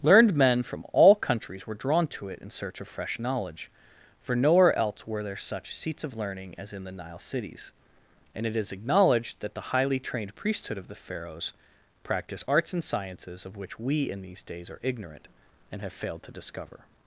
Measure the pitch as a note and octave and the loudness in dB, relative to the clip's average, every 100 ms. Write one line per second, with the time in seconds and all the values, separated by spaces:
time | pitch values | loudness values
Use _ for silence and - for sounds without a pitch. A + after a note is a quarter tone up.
0 | C#3+ G3+ A#3 D3+ C3 B2 B2 E2 - C3 | 10 8 8 6 4 4 0 -8 -2 8
1 | E3+ G#3 - A#2 - F#2+ - G#2+ C3 E3 | 10 10 4 -2 -2 -10 -8 -4 0 2
2 | E3 - G2 F2+ G#2+ - F#2+ - G2 - | 0 -4 -8 -8 -10 -8 -8 -8 -10 -8
3 | F2 - A#2+ C3 F#2 D#2+ - _ _ - | -6 -4 -2 -2 -4 -8 -16 _ _ -20
4 | - _ - A#2+ C#3 F3 F3+ - A2 - | -20 _ -2 2 6 8 6 6 0 -2
5 | - G#2+ G#2 G2 - G2 - - D#3+ D#3+ | -6 -4 -4 -6 -6 -6 -6 -4 -4 -4
6 | D3 A2 G#2 F#2+ F#2 - G#2 G2+ F#2+ F#2+ | -6 -4 -4 -4 -10 -10 -10 -8 -8 -10
7 | E2+ E2+ - C3 G2+ - - _ _ _ | -10 -10 -6 -4 -6 -10 -12 _ _ _
8 | _ _ _ - A2+ A2 G2+ G2 A2+ F3 | _ _ _ -4 -2 -2 -2 -6 0 4
9 | F3 A#2+ A2+ - G#2 - - C3 C3+ C3 | 6 4 0 -8 -8 -8 -2 0 2 0
10 | - A#2+ G2+ - G#3 G#3+ - G2+ F#2+ - | -2 -6 -6 -4 -2 -2 -4 -8 -8 -14
11 | - F2 E2+ D#2+ - - _ _ _ _ | -8 -8 -8 -6 -8 -8 _ _ _ _
12 | - F#2+ - F#2+ - D3 - F3 - A2 | -4 -4 -2 -8 2 2 2 -2 0 -2
13 | F#2+ F2+ - F2+ F#2+ G#2 F#2+ - A#2+ D3+ | -4 -8 -10 -8 -10 -8 -10 -4 -2 0
14 | C#3 G2 F#2 F#2 - F2 F2 - C3 B2 | 0 -4 -8 -12 -10 -10 -10 -4 -4 -4
15 | F2 D2+ - _ _ _ _ G#2 G2 - | -8 -14 -18 _ _ _ _ -8 -8 -6
16 | G2 E2+ - F2+ - - D#2+ - - _ | -6 -6 -10 -8 -6 -6 -12 -16 -20 _